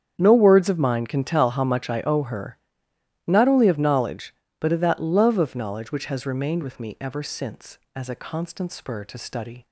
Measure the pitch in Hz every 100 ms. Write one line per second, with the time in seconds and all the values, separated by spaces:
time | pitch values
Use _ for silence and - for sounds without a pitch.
0 | _ - 190 240 202 190 185 170 135 117
1 | 117 139 131 156 123 123 131 123 - 117
2 | - 151 127 110 - - _ _ _ _
3 | _ _ - 190 254 269 220 147 147 139
4 | 113 - - _ _ _ 160 165 170 -
5 | 160 185 233 214 147 123 107 107 113 143
6 | - 135 135 131 143 170 131 - 113 -
7 | 135 143 147 - 123 - - - _ 135
8 | 127 123 - 160 170 - 175 - - 110
9 | 101 120 - 127 113 120 _